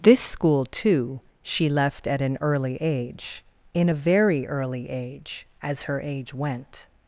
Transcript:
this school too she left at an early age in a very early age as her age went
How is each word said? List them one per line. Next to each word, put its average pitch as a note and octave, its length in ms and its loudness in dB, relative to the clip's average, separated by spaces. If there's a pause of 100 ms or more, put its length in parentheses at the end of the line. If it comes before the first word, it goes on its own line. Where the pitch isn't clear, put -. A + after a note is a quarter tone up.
this A#3+ 160 10
school C#3+ 460 2
too C3+ 540 0 (240)
she - 260 0
left C#3+ 380 0
at C#3 140 0
an C3+ 200 0
early C3+ 400 0
age C3+ 640 -6 (300)
in E3+ 160 4
a E3+ 60 2
very E3+ 540 2
early C3 420 -4
age C3 580 -10 (160)
as C#3+ 200 -6
her C#3 180 -4
age C#3 320 -8
went C3+ 560 -6 (180)